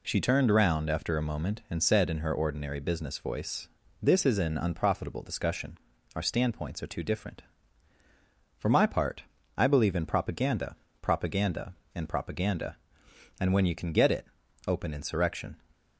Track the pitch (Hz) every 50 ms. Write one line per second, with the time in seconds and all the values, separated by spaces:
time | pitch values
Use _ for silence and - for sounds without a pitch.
0 | _ - - 101 - - 127 139 135 113 104 107 104 90 80 78 78 78 78 78
1 | - - 82 78 78 76 76 76 80 95 107 - - _ 90 87 - - 110 104
2 | 92 78 80 76 78 80 78 - 78 78 71 73 73 71 71 71 69 85 85 82
3 | 82 69 - - - 65 60 69 80 - - - - - _ _ _ _ _ _
4 | 104 123 175 190 - 139 110 101 85 80 78 73 - 87 85 - - 101 95 -
5 | - - - 55 - - - - - 85 85 - - - - - _ _ _ _
6 | _ _ - 85 87 - - 120 127 123 113 - - - 78 - - - - 87
7 | 80 - - - - - - - - _ _ _ _ _ _ _ _ _ _ _
8 | _ _ _ _ _ _ _ _ _ _ _ _ - 110 123 156 208 220 - -
9 | 73 67 - - - _ _ _ _ _ _ - 110 139 143 131 113 101 82 87
10 | 80 - - 90 - - 82 - 127 139 131 90 71 - - _ _ _ _ _
11 | - - 87 - - 85 73 98 104 98 82 - - - - _ _ _ _ 92
12 | 80 - - 71 - - 76 - 90 104 98 87 - - - _ _ _ _ _
13 | _ - - - - - _ _ 92 92 92 98 95 87 80 - - 85 80 110
14 | 127 143 95 - - - _ _ _ _ _ _ - - 90 - - 80 73 73
15 | - - - 80 87 87 - - - 104 80 - _ _ _ _ _ _ _